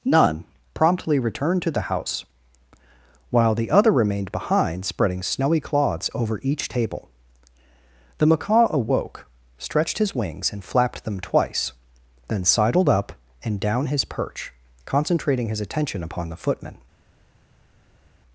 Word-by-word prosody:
None, 80 Hz, +1 st, +4 dB, 0.3 s
promptly 160 Hz, -3 st, +2 dB
returned 140 Hz, -, -1 dB
to 165 Hz, -, 0 dB
the -, -, -1 dB
house; -, -, -3 dB, 1.0 s
while 115 Hz, -2 st, +4 dB
the 115 Hz, +1 st, -2 dB
other 215 Hz, +3 st, +6 dB
remained 100 Hz, -, +1 dB
behind, 90 Hz, +3 st, 0 dB
spreading 90 Hz, -1 st, -1 dB
snowy 135 Hz, -, +1 dB
cloths 145 Hz, -1 st, 0 dB
over 110 Hz, -3 st, -2 dB
each 140 Hz, +2 st, -1 dB
table. 120 Hz, -, -4 dB, 1.1 s
The -, -, +3 dB
macaw 200 Hz, +7 st, +4 dB
awoke, 125 Hz, -6 st, -1 dB, 0.3 s
stretched 155 Hz, +6 st, -1 dB
his 210 Hz, -6 st, 0 dB
wings 95 Hz, -10 st, -2 dB
and 100 Hz, -1 st, -9 dB
flapped 125 Hz, +5 st, 0 dB
them 105 Hz, -3 st, -4 dB
twice, 65 Hz, -7 st, 0 dB, 0.6 s
then 95 Hz, -4 st, -2 dB
sidled 115 Hz, -, +5 dB
up 100 Hz, +1 st, +1 dB, 0.3 s
and 105 Hz, -3 st, -3 dB
down 110 Hz, +8 st, 0 dB
his 140 Hz, 0 st, +1 dB
perch, -, -, -7 dB, 0.3 s
concentrating 140 Hz, -5 st, 0 dB
his 110 Hz, -1 st, -3 dB
attention 120 Hz, -, -3 dB
upon 85 Hz, +1 st, -6 dB
the 80 Hz, -, -9 dB
footman. -, -, -5 dB
120 Hz, 130 wpm, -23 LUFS, 100-150 Hz, 1.1 s, other